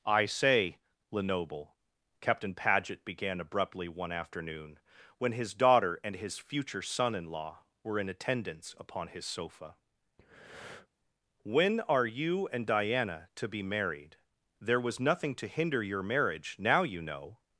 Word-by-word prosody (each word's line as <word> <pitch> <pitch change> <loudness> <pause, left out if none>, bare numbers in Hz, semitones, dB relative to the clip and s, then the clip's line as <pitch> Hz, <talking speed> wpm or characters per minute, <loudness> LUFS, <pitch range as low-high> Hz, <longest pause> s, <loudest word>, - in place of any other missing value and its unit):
"I 105 0 +6
say, 105 - +4 0.3
Lenoble," 90 -7 -3 0.5
Captain 95 - 0
Paget - - +2
began 95 -3 -4
abruptly 95 +1 -3
one 85 +1 -7
afternoon 80 -3 -7 0.4
when 125 -1 +1
his 115 -4 -4
daughter 125 +3 +6
and 105 -3 -5
his 95 0 -6
future 145 -1 -4
son 125 -2 +1
in 90 -5 -6
law 80 -1 -8 0.2
were 105 -1 -2
in 100 -2 -2
attendance 95 -4 -4
upon - - -8
his - - -9
sofa, - - -8 1.7
"when 195 - +4
are 130 - +4
you 160 - -1
and 120 -3 -4
Diana 105 -6 +1
to - - -5
be 105 -2 -6
married? 95 -7 -3 0.4
There 120 +1 +3
was 120 0 -3
nothing 150 0 +2
to - - -7
hinder 160 -6 0
your 100 -1 -3
marriage 95 - 0
now, - - +6
you 85 - -5
know." 75 -3 -10
105 Hz, 145 wpm, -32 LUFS, 85-125 Hz, 1.7 s, I